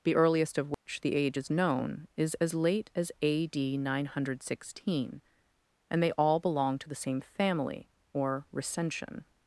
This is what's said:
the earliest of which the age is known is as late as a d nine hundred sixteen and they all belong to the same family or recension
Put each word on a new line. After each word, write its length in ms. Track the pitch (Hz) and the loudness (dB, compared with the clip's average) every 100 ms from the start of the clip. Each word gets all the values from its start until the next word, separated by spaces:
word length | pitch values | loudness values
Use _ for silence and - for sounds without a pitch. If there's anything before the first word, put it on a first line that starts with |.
the 120 | 165 | 4
earliest 440 | 160 165 160 160 - | 6 6 4 2 0
of 120 | 143 | -2
which 320 | 143 - - | -6 -8 -4
the 140 | 143 | 0
age 220 | 143 143 135 | 2 2 0
is 140 | - | 0
known 580 | 156 180 127 131 151 160 - | 2 2 2 -2 -6 -10 -2
is 200 | 160 - | -2 0
as 180 | 165 | 0
late 380 | 160 165 208 - | 2 2 2 -2
as 180 | - 170 - | -4 -4 0
a 280 | 151 151 165 | 0 2 0
d 300 | 147 135 139 | 0 0 0
nine 280 | 135 135 143 | 0 -2 -2
hundred 380 | - 131 131 | -2 -2 -4
sixteen 800 | - - - - - 156 120 - _ _ _ _ _ _ _ | -6 -8 -8 -8 -2 -2 -2 -8 _ _ _ _ _ _ _
and 140 | 170 | 2
they 80 | 170 | 2
all 260 | - 151 160 | 4 2 4
belong 400 | 180 147 135 135 | 2 2 0 0
to 100 | 156 | -6
the 80 | 139 | -8
same 240 | - 131 | -4 -4
family 720 | - - 196 170 - - - _ _ | -6 0 0 2 -2 -6 -14 _ _
or 320 | 143 135 135 - | -2 0 -2 -4
recension 720 | - - - 165 - - - - _ | -6 -4 -2 -2 -4 -8 -12 -16 _